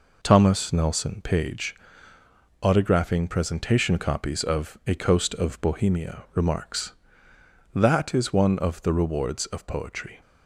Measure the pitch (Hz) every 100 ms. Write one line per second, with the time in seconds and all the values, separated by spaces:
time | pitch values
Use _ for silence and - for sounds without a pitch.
0 | _ _ - 101 98 92 - 85 80 -
1 | - - - 87 76 - - - - -
2 | - - _ _ _ _ 98 95 98 87
3 | 85 87 87 90 82 82 - 120 - 87
4 | - 71 - 71 - 78 76 - - 90
5 | - 90 - - 85 - 85 78 98 87
6 | 80 - - - 85 78 - - - _
7 | _ _ _ _ _ _ _ 98 110 151
8 | - 131 123 98 98 95 87 - 87 82
9 | 82 73 65 - - - - 73 - -
10 | - - _ _